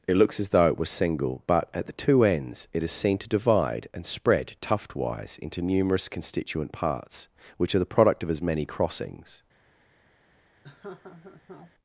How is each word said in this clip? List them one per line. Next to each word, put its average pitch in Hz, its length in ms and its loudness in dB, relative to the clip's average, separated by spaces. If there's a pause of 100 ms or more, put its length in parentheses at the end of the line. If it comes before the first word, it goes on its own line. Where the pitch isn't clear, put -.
It 92 100 4
looks 107 220 4
as 101 100 -2
though 87 180 6
it 78 100 2
was 80 120 0
single, 69 580 0
but, 85 260 2
at 85 120 -4
the - 80 -12
two 135 300 4
ends, 73 500 0
it 82 100 -2
is 82 80 -2
seen 98 280 2
to - 100 -10
divide 95 640 0
and - 120 -10
spread, - 540 0
tuft - 360 -4
wise, 57 420 -6
into - 240 -8
numerous 95 480 0
constituent - 640 -6
parts, - 560 -4 (300)
which - 180 0
are 95 40 4
the 90 60 2
product - 380 4
of 82 60 -6
as 80 120 -2
many 80 240 -2
crossings. - 760 -6 (2500)